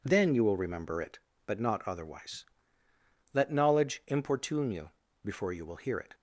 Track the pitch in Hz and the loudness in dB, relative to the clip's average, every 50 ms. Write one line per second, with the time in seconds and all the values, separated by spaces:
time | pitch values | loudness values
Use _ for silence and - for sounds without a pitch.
0 | _ 127 175 202 202 170 139 120 113 104 98 92 92 85 87 85 82 80 82 85 | _ 4 4 4 6 6 4 4 4 4 4 2 0 -2 -4 -6 -6 -6 -6 -6
1 | 78 - - - _ _ _ _ _ - 107 101 117 120 107 95 - 101 92 85 | -6 -6 -10 -20 _ _ _ _ _ -6 -4 -2 0 -2 -2 -2 -4 -8 -8 -8
2 | 80 80 71 - - - - - - _ _ _ _ _ _ _ _ _ _ _ | -10 -12 -14 -14 -14 -14 -14 -16 -16 _ _ _ _ _ _ _ _ _ _ _
3 | _ _ _ _ _ _ - 135 139 - 151 143 147 151 147 151 151 139 - - | _ _ _ _ _ _ 0 0 0 2 2 4 4 6 6 4 4 2 -2 -10
4 | _ - 139 143 139 - 143 135 - - 151 151 143 123 98 80 76 78 _ _ | _ -2 -2 -2 0 0 -2 -2 -2 -4 -2 -2 -2 -2 -2 -4 -8 -12 _ _
5 | _ _ _ _ - 101 92 - 101 92 90 85 82 80 85 - - 135 117 90 | _ _ _ _ -8 -8 -6 -4 -4 -6 -4 -6 -10 -12 -12 -8 -6 -4 -4 -4
6 | - - - _ | -6 -10 -18 _